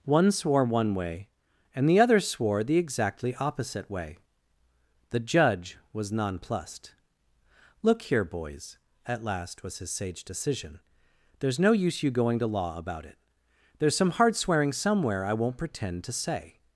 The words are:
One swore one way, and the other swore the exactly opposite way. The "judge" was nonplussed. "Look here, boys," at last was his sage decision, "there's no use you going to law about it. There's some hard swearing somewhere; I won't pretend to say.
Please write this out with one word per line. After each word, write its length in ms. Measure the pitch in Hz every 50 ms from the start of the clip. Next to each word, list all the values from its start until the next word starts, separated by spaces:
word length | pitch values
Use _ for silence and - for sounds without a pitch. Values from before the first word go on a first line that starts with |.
| _
One 260 | 135 143 160 185 202
swore 320 | 196 - - 160 139 139 131
one 320 | 120 113 117 110 104 101
way, 340 | 95 90 85 82 90 101 _ _ _ _ _ _ _ _ _ _
and 120 | 135 135
the 120 | 156 170 202
other 200 | 233 240 233 202
swore 440 | - - - - 120 104 104 104 110
the 140 | 123 156
exactly 580 | 175 175 147 123 - 110 98 - - - 123 123
opposite 540 | - 139 147 143 - 123 - - 104 90 -
way. 280 | 101 90 82 78 76 - _ _ _ _ _ _ _ _ _ _ _ _ _ _ _ _ _ _
The 80 | - 120
"judge" 580 | 117 117 - 170 156 127 101 90 87 92 - - _ _ -
was 180 | 107 107 98
nonplussed. 840 | 107 110 107 101 95 87 - - 120 95 - - - - - - _ _ _ _ _ _ _ _ _ _ _ _ _ _ _ _ _ _ -
"Look 200 | 220 226 226 -
here, 200 | - 143 113 98
boys," 540 | 80 - 85 80 73 71 71 - - - _ _ _ _ _ _
at 180 | - 120 113 110
last 400 | 110 98 90 87 - - - -
was 160 | 95 - -
his 120 | 95 85
sage 320 | - - 104 92 85 - -
decision, 560 | - 92 - - 147 135 - - 78 73 - _ _ _ _ _ _ _ _ _ _ _ _
"there's 200 | - 135 127 139
no 120 | 180 208
use 300 | 233 208 180 175 - -
you 100 | - 143
going 280 | 120 123 117 117 117 117
to 80 | 117
law 300 | 110 107 101 90 85 80
about 280 | 85 85 92 85 80 -
it. 120 | - - _ _ _ _ _ _ _ _ _ _ _ _ _
There's 180 | 151 151 143
some 140 | - 190 175
hard 240 | - - 233 233 214
swearing 380 | - - - 170 151 147 143 131
somewhere; 520 | - - 202 214 202 160 113 101 95 95
I 80 | 98 110
won't 240 | 110 117 123 127
pretend 460 | 127 165 160 - - 113 92 87 90 -
to 60 | -
say. 500 | 120 - - - 156 98 - 80 _ _ _ _ _